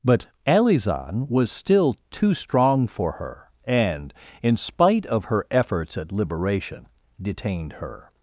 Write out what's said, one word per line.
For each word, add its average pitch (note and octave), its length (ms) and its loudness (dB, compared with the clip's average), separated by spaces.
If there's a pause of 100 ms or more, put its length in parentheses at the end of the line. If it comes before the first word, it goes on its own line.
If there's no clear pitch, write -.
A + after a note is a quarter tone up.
But B2 220 2 (220)
Alizon A#2+ 800 2
was B2 240 0
still F#3 460 2 (120)
too G#3 240 0
strong C3 540 2
for F2 260 -4
her, - 380 -14 (140)
and, F#2+ 480 0 (280)
in A#2 140 2
spite G3 500 2
of A2 200 -2
her G#2+ 260 0
efforts F#2 460 0
at F#2 160 -8
liberation, F#2+ 760 -4 (340)
detained F#2 520 -6
her. - 360 -14 (140)